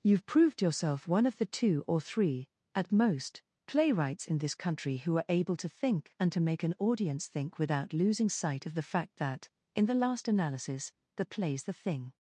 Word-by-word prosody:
You've 205 -4 +5
proved 310 -8 +5
yourself 150 -4 0
one 200 +9 +5
of 245 -4 -2
the 225 - +1
two 190 - +1
or 165 -1 +1
three, 145 - -1 0.2
at 190 -1 -2
most, 205 - +2 0.2
playwrights 250 - +2
in 155 -2 0
this 150 -1 -2
country 155 -6 -3
who 165 +6 -1
are 165 - 0
able 180 +1 +2
to 175 - -5
think 210 - -1
and 180 -2 +3
to 175 - 0
make 165 +1 0
an 165 0 +1
audience 200 -9 0
think 150 +3 -6
without 150 -2 -1
losing 210 +7 +3
sight 155 -8 -2
of 165 - -7
the 160 -2 -4
fact 180 -1 -3
that, 135 -4 -4 0.3
in 210 0 +4
the 250 0 +2
last 250 -1 0
analysis, 145 - -1 0.2
'the 195 - -1
play's 145 -10 -3
the 195 - -5
thing.' 135 - -5
170 Hz, 200 wpm, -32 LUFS, 150-210 Hz, 0.3 s, You've